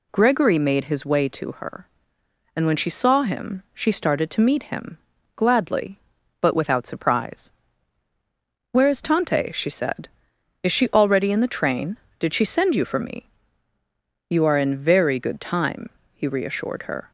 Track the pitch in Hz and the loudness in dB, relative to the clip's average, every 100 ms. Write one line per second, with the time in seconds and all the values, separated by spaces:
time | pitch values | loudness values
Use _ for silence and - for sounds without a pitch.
0 | _ - 220 277 247 160 143 139 139 147 | _ 2 2 4 2 4 2 0 -2 -6
1 | 139 147 139 - 131 - - - - _ | 0 0 0 -4 -10 -10 -12 -12 -20 _
2 | _ _ _ _ _ - 160 156 175 - | _ _ _ _ _ -2 -2 0 -2 0
3 | 254 269 254 151 - 190 _ - - - | 2 2 0 -4 -8 -12 _ -4 -2 0
4 | 160 143 160 - 226 285 - - - 160 | 0 0 -2 2 2 2 -4 -10 -10 -18
5 | _ _ _ - 226 247 175 175 - 196 | _ _ _ 0 2 2 0 -4 -4 -16
6 | _ _ _ _ 170 160 151 127 - - | _ _ _ _ 2 2 0 -2 -2 -2
7 | - 123 117 - - _ _ _ _ _ | 0 0 -2 -16 -20 _ _ _ _ _
8 | _ _ _ _ _ _ _ 254 277 277 | _ _ _ _ _ _ _ 4 4 2
9 | - 320 339 143 - - 147 - - - | 0 0 2 -2 -2 -6 -6 -4 -6 -6
10 | - _ _ _ _ _ 180 - 247 220 | -12 _ _ _ _ _ -4 0 2 4
11 | 208 196 196 208 247 - 147 127 147 220 | 4 4 2 0 -2 0 -2 -2 -4 -8
12 | _ _ 165 - 220 - 381 233 123 135 | _ _ -4 0 0 2 2 0 0 -4
13 | - - _ _ _ _ _ _ _ _ | -6 -10 _ _ _ _ _ _ _ _
14 | _ _ _ 170 156 143 139 135 147 185 | _ _ _ 2 4 2 0 0 4 4
15 | 160 131 117 - - 175 151 - - _ | 4 0 -4 -6 -4 -2 -2 -4 -14 _
16 | _ _ 143 135 - - - - - - | _ _ -4 -4 -6 -6 -8 -8 -8 -10
17 | - | -8